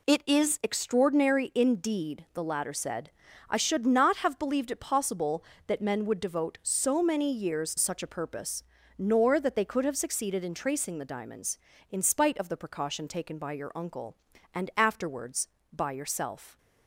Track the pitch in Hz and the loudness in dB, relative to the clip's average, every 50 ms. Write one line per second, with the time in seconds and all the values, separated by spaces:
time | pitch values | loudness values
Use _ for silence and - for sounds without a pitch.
0 | _ - 285 277 - - 285 294 302 294 - - - 214 - - - - 247 247 | _ 4 4 4 4 4 4 4 4 2 0 -2 -2 -4 -4 -4 -4 0 4 4
1 | 262 285 269 294 277 269 269 269 262 - _ 247 240 254 240 180 165 220 220 190 | 4 6 6 4 4 6 4 2 0 0 _ 4 4 4 4 2 0 -2 -2 -2
2 | 156 156 143 - 160 _ _ 175 165 160 156 147 147 143 143 - - 139 117 117 | -2 -4 -6 -10 -14 _ _ -6 -4 -2 -2 -2 -4 -4 -6 -6 -4 -4 -4 -6
3 | 151 - _ _ _ - - - - - - 226 - - 320 277 226 262 247 247 | -8 -10 _ _ _ -20 -20 -20 -6 -4 -2 0 2 2 0 2 4 4 6 6
4 | 269 330 392 - - 349 269 _ 311 277 294 277 247 233 240 - - - 277 269 | 6 4 4 2 0 -2 0 _ -4 -2 0 -2 -2 -4 -8 -10 -2 0 0 2
5 | 277 - 240 170 165 147 151 165 - - - - _ - 208 - 208 208 202 214 | 2 0 -2 0 0 0 0 -4 -6 -14 -20 -18 _ -2 -2 0 0 0 0 0
6 | 214 208 220 175 208 185 160 170 160 165 - - _ - - - - 277 269 330 | 2 0 0 -2 -2 -4 -2 -2 -2 -2 -6 -8 _ -2 -2 0 2 2 2 2
7 | 349 330 311 294 294 285 269 226 202 175 156 156 160 160 - - - - 180 - | 2 2 2 2 0 0 0 0 -2 -2 0 -2 -2 -4 -2 -2 -2 -2 -2 -6
8 | 180 - - - 165 - - 110 - - - - _ _ _ _ _ _ _ - | -8 -8 -6 -8 -8 -6 -8 -10 -8 -8 -8 -10 _ _ _ _ _ _ _ -4
9 | 190 202 220 226 226 247 277 320 277 262 - 226 196 - - 247 262 285 277 - | 0 4 4 6 6 6 4 4 2 0 0 0 -4 0 0 0 0 0 -2 -2
10 | - 302 - - 233 196 185 190 175 175 170 - - 269 294 285 - - 170 156 | -4 -4 -4 -4 -2 -2 -2 -2 -4 -4 -8 -4 -4 -2 -2 -2 -4 -4 -6 -8
11 | 139 131 139 123 113 113 113 107 - - - _ _ _ - - _ _ 202 190 | -8 -8 -8 -10 -10 -12 -14 -8 -8 -8 -8 _ _ _ -20 -20 _ _ -4 0
12 | 185 - - - 302 302 277 - 190 170 170 - - 151 - - 143 147 - - | 0 2 4 4 2 2 2 0 -4 -6 -6 -8 -8 -12 -6 -6 -4 -4 -4 -8
13 | 156 143 - 175 156 - 156 156 151 143 147 139 143 - - 165 170 170 - 131 | -8 -6 -6 -8 -6 -6 -8 -8 -6 -8 -6 -6 -8 -8 -8 -8 -8 -8 -8 -8
14 | 120 113 - _ _ _ _ - _ _ _ 180 190 180 _ - 220 220 - - | -10 -10 -14 _ _ _ _ -20 _ _ _ -6 -6 -2 _ 2 2 2 2 -2
15 | 185 160 131 120 117 123 131 - - _ _ _ _ _ - 156 165 143 135 131 | -6 -6 -6 -8 -10 -6 -6 -6 -6 _ _ _ _ _ -4 -4 -2 -2 -2 -6
16 | 143 - - - 151 117 98 - - - - _ _ _ _ _ _ | -6 -6 -4 -2 -4 -4 -4 -10 -16 -20 -20 _ _ _ _ _ _